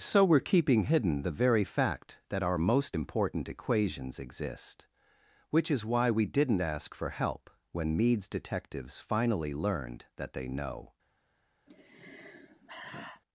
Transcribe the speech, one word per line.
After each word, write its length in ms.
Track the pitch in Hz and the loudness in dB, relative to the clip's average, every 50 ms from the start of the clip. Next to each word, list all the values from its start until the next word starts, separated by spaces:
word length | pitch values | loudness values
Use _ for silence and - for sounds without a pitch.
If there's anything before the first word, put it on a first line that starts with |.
So 240 | - - - 202 196 | -8 2 4 4 6
we're 140 | 180 165 135 | 8 6 4
keeping 460 | - - - 175 147 - 127 113 92 | 6 4 2 4 6 6 4 4 4
hidden 360 | 107 160 156 113 87 73 71 | 4 2 2 4 2 2 2
the 160 | 71 90 76 | 0 -2 0
very 260 | 85 123 127 117 110 101 | 2 2 4 4 4 2
fact 580 | - - - 131 107 73 - - - - - _ _ | 0 0 0 0 0 -2 -4 -10 -20 -20 -20 _ _
that 120 | 101 95 | -4 -2
our 160 | 95 90 90 | 0 0 2
most 400 | 80 82 98 117 139 139 - - | 2 4 4 4 4 2 0 -4
important 540 | 80 73 - - 113 101 90 - 82 73 - | -4 -4 -2 -2 0 0 0 0 -4 -4 -4
equations 680 | - - - - 120 110 104 95 73 71 65 65 64 | -8 -8 -2 0 2 2 2 0 -2 -6 -8 -8 -8
exist 720 | - 67 62 - - 76 67 57 - - - - - - _ _ _ _ _ _ _ _ _ _ _ _ _ | -10 -12 -12 -8 -6 -6 -6 -6 -8 -14 -16 -18 -20 -20 _ _ _ _ _ _ _ _ _ _ _ _ _
which 180 | - 160 160 - | 0 0 2 2
is 160 | 156 117 104 | -2 -2 0
why 240 | 107 120 120 123 123 | 0 0 2 2 2
we 160 | 110 110 110 | 4 2 2
didn't 360 | 87 - 135 147 127 110 87 | 2 2 0 2 4 2 2
ask 340 | 87 80 76 73 - - - | 2 0 -2 -4 -6 -10 -8
for 140 | - - 71 | -6 -6 -6
help 420 | - - 131 87 - - _ - _ _ _ _ | -2 -2 -2 -2 -2 -6 _ -20 _ _ _ _
when 240 | - 87 80 78 78 | -4 -2 0 0 2
Meade's 320 | 85 113 120 120 107 92 - | 2 2 2 2 0 -2 -6
detectives 720 | - 87 - - 104 90 - _ - 71 62 65 - - | -6 -6 -6 -4 -6 -6 -6 _ -10 -8 -8 -8 -12 -16
finally 520 | - - 107 110 120 120 110 85 78 76 | -6 -2 -2 0 2 0 0 0 -2 -2
learned 520 | 71 71 85 104 95 76 65 60 58 57 - _ _ | -2 -2 -2 0 0 -2 -4 -6 -10 -12 -16 _ _
that 200 | - 73 71 - | -10 -10 -8 -6
they 120 | 69 65 | -8 -6
know." 460 | 64 65 69 71 67 60 57 55 - _ _ _ _ _ _ _ _ _ _ _ _ _ _ _ _ - - - - - - - - - - - - - - - - - _ _ - - - - - - - - - - - _ _ | -4 -4 -4 -4 -4 -6 -8 -12 -16 _ _ _ _ _ _ _ _ _ _ _ _ _ _ _ _ -20 -20 -20 -20 -20 -20 -20 -20 -20 -20 -20 -20 -20 -20 -20 -20 -20 _ _ -18 -16 -14 -14 -12 -12 -12 -12 -14 -16 -18 _ _